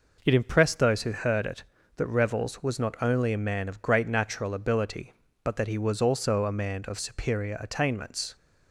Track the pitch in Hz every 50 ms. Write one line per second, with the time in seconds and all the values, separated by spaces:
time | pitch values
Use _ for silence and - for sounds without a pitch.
0 | _ _ _ _ _ 147 131 127 117 - - 160 160 151 - - 135 117 110 104
1 | - 117 101 - - 123 110 107 101 - - - - _ _ _ _ _ _ -
2 | - 117 113 120 117 113 117 113 117 117 - - - 135 123 - 120 110 - -
3 | 120 120 123 127 123 113 110 104 104 104 101 101 98 98 107 104 - - 113 110
4 | 117 117 113 113 107 - - - 113 98 98 98 101 120 117 113 104 - - -
5 | - - _ _ _ _ _ _ _ 120 110 - 110 104 107 107 107 110 107 101
6 | 120 120 131 - - - 107 101 104 104 101 104 101 98 98 95 101 - 101 -
7 | - - - - - 131 113 104 104 104 104 - - - - - 147 139 120 101
8 | - - - - - - - _ _ _ _ _ _ _